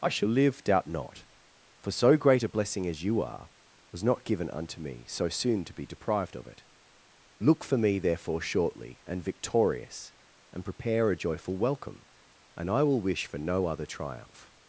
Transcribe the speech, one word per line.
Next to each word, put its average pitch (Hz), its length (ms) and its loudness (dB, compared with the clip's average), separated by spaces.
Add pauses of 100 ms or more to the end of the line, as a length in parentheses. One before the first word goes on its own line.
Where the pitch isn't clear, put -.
I 80 80 2
shall 104 200 0
live, 131 340 4
doubt 95 240 4
not: 78 380 -8 (580)
for 101 80 -2
so 131 260 6
great 135 260 6
a 110 60 -2
blessing 98 400 -2
as 80 160 -4
you 107 160 2
are 57 300 -8 (420)
was 87 100 -10
not 120 220 0
given 87 260 -2
unto 82 300 -8
me 64 280 -10
so - 200 -4
soon 107 380 -2
to - 80 -16
be 71 120 -10
deprived 98 500 -4
of 65 120 -14
it. - 160 -20 (760)
Look 139 260 2
for - 120 0
me, 107 220 4
therefore, 82 420 0
shortly, 62 640 -2
and 87 160 -6
victorious, 87 920 -2 (380)
and 90 120 -10
prepare 113 460 0
a 90 60 2
joyful 87 420 -4
welcome, - 480 -4 (500)
and 87 140 -4
I 120 120 2
will 139 200 2
wish 92 240 -2
for - 120 -10
no 90 280 0
other 76 200 -4
triumph." - 680 -12 (160)